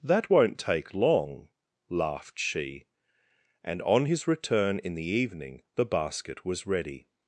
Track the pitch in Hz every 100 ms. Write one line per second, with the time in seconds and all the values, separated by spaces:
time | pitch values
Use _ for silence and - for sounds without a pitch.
0 | 139 196 - 180 113 - - 82 - 95
1 | 127 139 73 65 76 _ _ _ _ 87
2 | 80 71 - - - 85 71 69 _ _
3 | _ _ _ _ _ _ - 87 - 113
4 | 147 170 - 160 - 110 98 98 90 82
5 | 82 110 127 85 67 65 _ - 117 87
6 | 76 - - - 92 90 98 92 76 67
7 | _ _